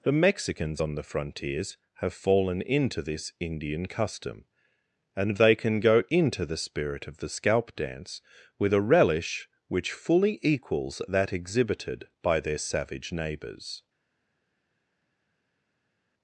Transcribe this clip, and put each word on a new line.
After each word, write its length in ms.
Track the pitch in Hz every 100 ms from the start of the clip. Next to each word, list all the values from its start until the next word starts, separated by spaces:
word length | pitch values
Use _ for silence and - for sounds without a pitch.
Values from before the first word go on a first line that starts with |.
The 80 | 135
Mexicans 680 | 147 180 196 - 85 80 78
on 160 | 78
the 80 | 76
frontiers 720 | - 76 73 - 76 69 98 - _
have 200 | - 92
fallen 460 | - 95 98 95 90
into 400 | - 143 135 -
this 300 | 73 78 - _
Indian 460 | 85 80 73 76 92
custom, 580 | - 107 - - 53 _ _ _ _ _ _ _ -
and 200 | 104 104
they 200 | 113 113
can 240 | 117 107
go 240 | 110 113 117
into 380 | 175 151 - 80
the 100 | 80
spirit 520 | - - 73 71 -
of 80 | 71
the 120 | 73
scalp 460 | - 104 113 113
dance 460 | - 71 64 - - _ - - _
with 140 | 101
a 80 | 101
relish 680 | 104 165 110 78 - - - _ _
which 260 | 92 -
fully 460 | - - 175 208 208
equals 640 | 151 143 - 80 67 - -
that 260 | 95 98
exhibited 760 | 92 87 107 117 92 - - - _
by 180 | 87 80
their 180 | 73 76
savage 520 | - 85 71 69 -
neighbors. 760 | 85 80 78 57 50 - - _ _ _ _ _ _ _ _ _ _ _ _ _ _ _ _ _ _ _ _ _ _ _ _